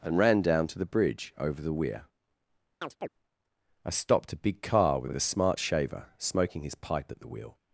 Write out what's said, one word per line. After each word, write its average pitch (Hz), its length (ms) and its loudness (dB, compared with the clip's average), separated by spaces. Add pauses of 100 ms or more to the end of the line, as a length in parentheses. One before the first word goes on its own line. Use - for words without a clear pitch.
and 82 160 0
ran 104 240 6
down 82 260 4
to - 120 -10
the 92 60 -2
bridge 85 520 -2
over 73 240 -4
the 78 120 -4
weir. 69 320 -4 (1800)
I - 40 -4
stopped - 440 0
a 78 40 -8
big 101 240 -2
car 85 380 4
with 64 120 -6
with - 120 -6
a - 60 -2
smart - 380 2
shaver - 580 -2
smoking 90 460 -2
his 73 120 -8
pipe - 360 -6
at - 100 -12
the 60 80 -16
wheel. 55 300 -12 (140)